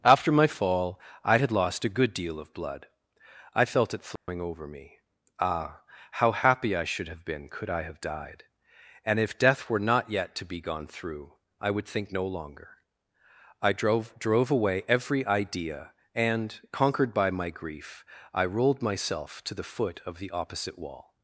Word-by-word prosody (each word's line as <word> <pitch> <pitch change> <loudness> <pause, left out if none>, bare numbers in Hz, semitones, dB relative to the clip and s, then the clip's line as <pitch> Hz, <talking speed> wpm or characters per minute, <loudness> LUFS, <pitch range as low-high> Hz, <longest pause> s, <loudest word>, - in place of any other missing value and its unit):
After 145 +4 +9
my 150 +1 +8
fall 90 - 0 0.2
I 110 - +7
had 140 -1 +2
lost 95 0 +1
a 105 -4 -2
good 130 -3 +4
deal 85 -4 -5
of 75 - -14
blood. - - -8 0.7
I - - +6
felt - - +2
it - - -6
flowing 90 -1 -9
over 85 -3 -7
me. 70 -1 -16 0.4
Ah! - - -1 0.4
how 115 -1 +5
happy 130 -2 +4
I 85 - 0
should 80 - -3
have 85 0 -13
been 70 -4 -7
could - - -9
I - - -2
have - - -12
died, - - -8 0.6
and 110 -1 +3
if 110 -2 0
death 130 +1 +5
were 110 -2 +2
not 115 +3 +3
yet 105 - -2
to - - -5
be 85 -1 -8
gone 80 -2 -6
through. 75 -1 -10 0.3
I 105 - 0
would 105 +1 -1
think 100 -2 -5
no 95 -1 -2
longer. 80 -7 -10 0.8
I - - +4
drove 115 +1 0
drove 115 +2 +3
away 105 -8 +2
every 130 +3 +2
idea, 100 -5 -2 0.2
and, 115 -1 0
conquered 135 -2 +3
by 100 -2 +3
my 90 -2 -3
grief, 80 -3 -12 0.3
I 95 0 +2
rolled 125 +8 +2
myself 105 -5 -3
to - - -4
the - - -8
foot - - -3
of 90 -1 -9
the 95 0 -9
opposite - - -5
wall. - - -13
100 Hz, 180 wpm, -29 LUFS, 90-115 Hz, 0.8 s, After